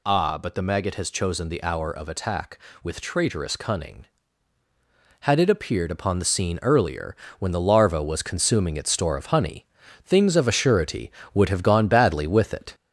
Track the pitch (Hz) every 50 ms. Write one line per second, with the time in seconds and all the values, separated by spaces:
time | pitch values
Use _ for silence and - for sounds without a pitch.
0 | _ 104 101 95 82 78 78 76 - 87 - - 92 92 101 101 92 98 - -
1 | 90 - - - 104 92 87 - 85 80 82 78 - 85 85 82 80 85 - -
2 | 78 82 80 - - 110 101 82 - _ - _ - - - - - 85 82 -
3 | - - - 180 170 139 - 80 69 - - - - - 107 85 71 - 52 -
4 | - _ _ _ _ _ _ _ _ _ _ _ _ _ _ _ _ _ _ _
5 | _ _ _ _ - - 143 151 175 185 208 - - - 123 92 85 82 87 -
6 | - 98 90 92 90 - - - 95 87 85 - - 120 151 139 95 76 67 50
7 | - - - - - - - _ 95 90 87 87 87 95 107 110 110 95 82 78
8 | 73 76 78 78 - - - 85 - - 117 110 92 85 76 73 - - - -
9 | 92 82 73 67 - - - 160 101 - - - _ _ _ _ _ - - _
10 | _ - 180 190 202 196 165 175 143 117 - - - 139 113 90 78 - - -
11 | 57 - _ - - - _ 101 101 - 101 90 90 104 104 110 110 98 110 117
12 | 123 98 80 73 73 78 95 113 - - - - - - - _ _ _